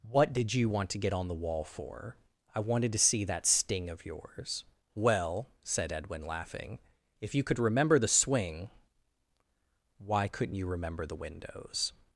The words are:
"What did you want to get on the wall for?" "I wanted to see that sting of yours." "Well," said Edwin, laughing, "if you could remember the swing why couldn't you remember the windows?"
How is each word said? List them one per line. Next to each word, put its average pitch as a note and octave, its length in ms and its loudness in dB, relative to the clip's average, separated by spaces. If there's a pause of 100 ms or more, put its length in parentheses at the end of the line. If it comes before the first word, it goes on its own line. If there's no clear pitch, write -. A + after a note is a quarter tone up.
"What C3+ 240 6
did A#2 200 0
you A#2+ 160 4
want G2+ 240 0
to G#2+ 60 -4
get G2 160 2
on F#2 140 0
the F2 60 -2
wall D#2+ 300 -2
for?" - 520 -10 (400)
"I A2+ 40 0
wanted A#2 320 2
to A2 60 -2
see G#2+ 280 4
that E2+ 200 -4
sting F2+ 440 2
of E2 160 -10
yours." - 580 -10 (320)
"Well," G#2 520 2 (140)
said E2+ 300 -2
Edwin, D#2 340 -6
laughing, - 540 -8 (420)
"if A2 140 -6
you C#3 80 2
could B2 160 0
remember C3 400 6
the A2 80 2
swing F2+ 600 2 (1300)
why G2+ 280 2
couldn't - 280 -4
you F#2+ 120 -2
remember E2+ 400 -4
the E2 100 -8
windows?" - 800 -8 (220)